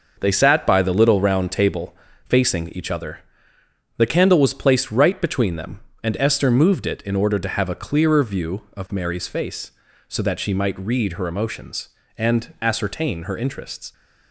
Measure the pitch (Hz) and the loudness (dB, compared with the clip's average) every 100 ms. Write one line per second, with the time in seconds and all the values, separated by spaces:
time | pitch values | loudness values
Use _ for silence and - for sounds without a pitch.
0 | _ _ 101 98 139 156 - 95 92 92 | _ _ -2 2 2 2 2 2 2 4
1 | 113 101 98 95 90 - 101 85 85 _ | 4 4 2 2 0 2 0 0 -8 _
2 | _ _ _ 127 127 87 85 92 - 85 | _ _ _ 0 2 -2 -6 -8 -6 -6
3 | 80 - _ _ _ _ _ _ _ - | -6 -12 _ _ _ _ _ _ _ 0
4 | 117 170 190 175 135 - 139 131 - 110 | 2 4 6 6 4 2 2 2 0 2
5 | 156 196 175 - 104 82 78 104 - _ | 2 2 -4 0 0 -2 -8 -12 -16 _
6 | 113 104 143 - 135 120 175 160 95 78 | -6 0 0 2 2 4 4 2 -2 -6
7 | - 98 104 101 92 98 90 87 - 147 | -2 0 2 0 -2 -4 -4 -4 -2 0
8 | 160 151 117 95 80 98 - - 92 95 | 2 2 2 -2 -4 -6 -10 -12 -6 -4
9 | 87 87 - 165 113 - - _ _ _ | -2 -4 -6 -6 -6 -8 -16 _ _ _
10 | _ - 98 90 - 98 101 98 95 127 | _ -4 -2 -2 -2 0 0 -2 -2 -2
11 | 101 87 90 87 113 - 62 - - _ | -2 -2 -4 -2 -4 -6 -12 -12 -14 _
12 | _ - 113 117 - - 113 - 104 - | _ -2 0 0 -2 -4 -4 -2 -6 -4
13 | 156 85 92 98 127 - - - - _ | -6 -4 -6 -4 -4 -6 -14 -16 -16 _
14 | _ _ _ | _ _ _